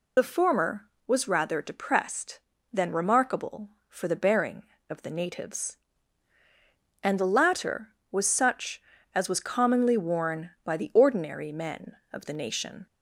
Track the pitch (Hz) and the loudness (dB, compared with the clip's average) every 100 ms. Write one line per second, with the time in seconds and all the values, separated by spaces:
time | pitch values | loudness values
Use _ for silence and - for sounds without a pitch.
0 | _ - 247 - 370 233 165 214 _ _ | _ 2 2 2 2 4 0 -4 _ _
1 | - 254 - 170 160 160 - - - 269 | -2 -2 2 0 0 -4 -6 -12 -2 0
2 | - - - - _ _ _ 208 175 165 | 0 -12 -12 -18 _ _ _ -2 0 0
3 | 180 240 262 165 - - 208 _ _ - | 4 4 2 -4 -6 -12 -16 _ _ -8
4 | 175 165 190 220 139 - _ _ _ 156 | -4 0 2 2 0 -8 _ _ _ -12
5 | 139 160 180 - - - - - _ _ | -8 -6 -6 -8 -10 -8 -10 -12 _ _
6 | _ _ _ _ _ _ _ _ _ _ | _ _ _ _ _ _ _ _ _ _
7 | 196 196 190 214 330 370 - - 220 _ | -2 2 2 4 4 2 -4 -6 -10 _
8 | _ 190 196 - 254 - - - _ _ | _ -2 0 2 2 0 -10 -12 _ _
9 | _ - - 180 - - 247 247 247 233 | _ -4 -2 -4 -4 0 2 4 4 2
10 | 170 170 165 160 170 _ - 160 - 214 | 0 -2 -2 -4 -10 _ -6 -4 4 6
11 | 277 233 151 147 151 151 160 - - _ | 8 4 -4 -6 -8 -6 -6 -6 -12 _
12 | _ - - 151 120 - - - - _ | _ -12 -8 -6 -4 -6 -8 -12 -20 _